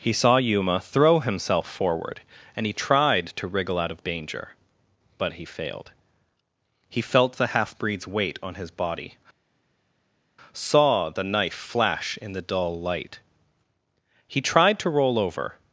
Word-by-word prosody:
He 115 Hz, -, 0 dB
saw 120 Hz, +3 st, +6 dB
Yuma 100 Hz, -7 st, +2 dB
throw 155 Hz, -, +5 dB
himself 110 Hz, -, -1 dB
forward 80 Hz, -1 st, -3 dB, 0.3 s
and 110 Hz, -, -3 dB
he 105 Hz, -, -2 dB
tried 140 Hz, -10 st, +3 dB
to 100 Hz, -, -7 dB
wriggle 95 Hz, -1 st, -2 dB
out 85 Hz, -1 st, -1 dB
of 80 Hz, +2 st, -13 dB
danger, 85 Hz, -4 st, -7 dB, 0.6 s
but -, -, -2 dB
he -, -, -13 dB
failed. -, -, -9 dB, 1.0 s
He 120 Hz, -, -2 dB
felt 125 Hz, +1 st, +3 dB
the 125 Hz, -2 st, 0 dB
half -, -, 0 dB
breed's 105 Hz, -5 st, -4 dB
weight 100 Hz, 0 st, -2 dB
on 95 Hz, -2 st, -9 dB
his 90 Hz, -5 st, -10 dB
body, 85 Hz, 0 st, -6 dB, 1.4 s
saw 150 Hz, -, +4 dB
the 90 Hz, +4 st, -4 dB
knife 100 Hz, +1 st, 0 dB
flash -, -, -1 dB
in 105 Hz, -3 st, -11 dB
the 95 Hz, -2 st, -7 dB
dull 90 Hz, -2 st, -3 dB
light. 90 Hz, 0 st, -6 dB, 1.1 s
He 140 Hz, -, -2 dB
tried 180 Hz, +9 st, +6 dB
to 180 Hz, -, 0 dB
roll 135 Hz, -6 st, +2 dB
over 90 Hz, -6 st, -4 dB
105 Hz, 150 wpm, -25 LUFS, 90-130 Hz, 1.4 s, saw